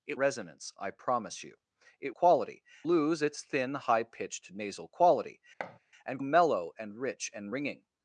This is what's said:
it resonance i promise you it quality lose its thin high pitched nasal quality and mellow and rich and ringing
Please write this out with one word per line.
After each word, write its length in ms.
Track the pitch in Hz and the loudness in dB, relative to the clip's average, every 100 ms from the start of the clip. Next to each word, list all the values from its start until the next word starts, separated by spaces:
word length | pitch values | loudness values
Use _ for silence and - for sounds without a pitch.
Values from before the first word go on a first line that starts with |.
it 140 | - 131 | -8 0
resonance 560 | 139 127 87 65 - - | 0 0 -12 -14 -18 -8
i 140 | 98 | -10
promise 520 | - - 123 98 - | -6 -2 -2 -4 -12
you 140 | - - _ _ _ _ | -16 -20 _ _ _ _
it 140 | 139 | -10
quality 540 | - 175 147 101 - _ - 151 | 2 4 6 2 -10 _ -8 2
lose 360 | 175 147 165 | 2 4 2
its 220 | 147 - | -2 -4
thin 300 | - 143 127 | -4 -2 -2
high 300 | 139 - 113 | -4 2 2
pitched 480 | 117 - 98 - - | 0 -8 -10 -10 -12
nasal 360 | 95 104 - - | -8 -8 -8 -14
quality 540 | - 175 135 - - _ _ - - _ _ | 4 4 4 0 -12 _ _ -14 -14 _ _
and 140 | - 131 | -10 -6
mellow 520 | 139 160 170 107 85 - | 2 4 4 2 -2 -10
and 200 | 107 107 | -14 -6
rich 300 | 127 - - | -6 -6 -10
and 180 | 110 101 | -10 -8
ringing 340 | 127 143 87 _ _ | -6 -6 -8 _ _